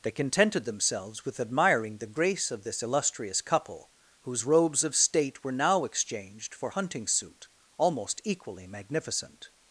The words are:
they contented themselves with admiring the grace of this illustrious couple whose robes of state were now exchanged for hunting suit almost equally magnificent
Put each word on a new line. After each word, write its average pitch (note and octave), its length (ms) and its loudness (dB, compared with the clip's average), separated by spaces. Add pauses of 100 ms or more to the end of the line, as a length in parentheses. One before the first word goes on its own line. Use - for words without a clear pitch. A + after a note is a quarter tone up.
they - 80 -2
contented D3+ 540 2
themselves G#2+ 600 -4
with C3+ 140 -6
admiring A#2+ 580 2
the A2+ 100 -10
grace E3 420 0
of G#2+ 140 -8
this - 180 -6
illustrious A#2+ 600 -2
couple - 500 -4 (300)
whose A#2+ 240 -4
robes D#3 380 6
of D3+ 120 0
state - 480 2
were C3+ 80 -4
now D#3 320 4
exchanged G#2+ 720 -6
for B2 160 -6
hunting F3 380 -6
suit - 400 -2 (300)
almost C#3+ 460 0
equally G2+ 440 -6
magnificent G#2 840 -8 (220)